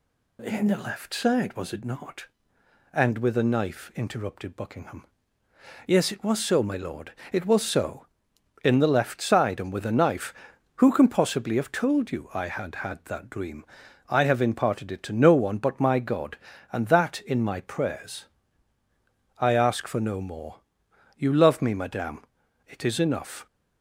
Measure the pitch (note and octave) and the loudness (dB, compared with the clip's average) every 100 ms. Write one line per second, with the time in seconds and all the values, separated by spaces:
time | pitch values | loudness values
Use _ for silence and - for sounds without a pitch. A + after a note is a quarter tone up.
0 | _ _ _ - - G#3 G#3 F#3+ - - | _ _ _ -14 -8 -2 0 0 -4 -10
1 | - - A#3 B3 B2+ - F2+ G#2 A#2+ B2+ | -10 -2 0 0 -2 -6 -8 -8 -8 -8
2 | - - - _ _ _ _ _ _ D#3 | -10 -16 -20 _ _ _ _ _ _ 0
3 | B2 A2 B2 A#2 A#2 A#2+ G2 - - - | 0 2 0 2 0 0 -2 -8 -14 -8
4 | A2+ A2+ G#2 - G2 - G2 F#2+ - E2+ | -8 -6 -10 -10 -14 -12 -14 -12 -16 -18
5 | _ _ _ _ _ _ - - - F#3 | _ _ _ _ _ _ -20 -18 2 2
6 | F3 G#3 G#3 G#3+ - E3 G#2 F#2+ F2+ D#2 | 2 -4 -2 -2 2 2 2 -4 -8 -12
7 | E2 - - F#3 F#3 A3 - C#3 D#2+ - | -16 -20 -6 -4 2 2 2 0 -2 -8
8 | _ _ _ _ _ _ C#3 B2+ D3+ C3 | _ _ _ _ _ _ 2 4 4 4
9 | A2+ - - F#3+ B2+ F#2 F#2+ G2 G#2+ A#2 | 0 -8 2 4 4 -2 -6 -4 0 2
10 | D#3+ G2 - - - _ _ - C4 B3+ | 2 0 -10 -16 -20 _ _ 4 4 6
11 | B3+ - D#3 C#3 A2+ A2+ C#3 - B3+ D4 | 4 4 0 -2 -2 -2 -2 -4 0 0
12 | B3 F#2 - F#2 F2+ - F#2+ - G2 F2 | -2 -6 -6 -8 -6 -8 -10 -8 -10 -10
13 | - F2 F#2+ - F2 D2+ - - - _ | -10 -12 -10 -8 -8 -10 -18 -20 -20 _
14 | _ C3 C#3+ B2+ A#2+ A2+ A#2+ G2+ G2 F#2+ | _ 2 4 2 2 2 -2 -2 -8 -12
15 | - A2 D3+ D#3 G2 G#2+ C3 - C3+ C3 | -6 6 8 8 2 -2 -4 0 0 0
16 | A#2 G2+ D2 - - - _ B2+ A2 E3 | -2 -6 -6 -12 -20 -20 _ -6 4 4
17 | E3+ - - B2+ A2 F#2 - - A#2+ C#2+ | 2 -8 -4 -2 0 -4 -8 -4 -4 -4
18 | - - - _ _ _ _ _ _ _ | -12 -16 -18 _ _ _ _ _ _ _
19 | _ _ _ _ B2 A#2+ A#2+ - - B2 | _ _ _ _ 2 4 2 0 -6 -4
20 | A2 F#2+ F#2+ D#2+ D#2+ - _ _ _ _ | -4 -4 -8 -10 -12 -16 _ _ _ _
21 | _ _ C#3 D3 D#3+ - B2 G2 F#2 G2 | _ _ 0 6 6 6 -2 -2 -4 -6
22 | E2 D2+ _ _ _ _ _ - A#2+ A#2 | -8 -10 _ _ _ _ _ -6 -4 0
23 | E3 B2+ - - - _ _ _ | 0 0 -6 -16 -18 _ _ _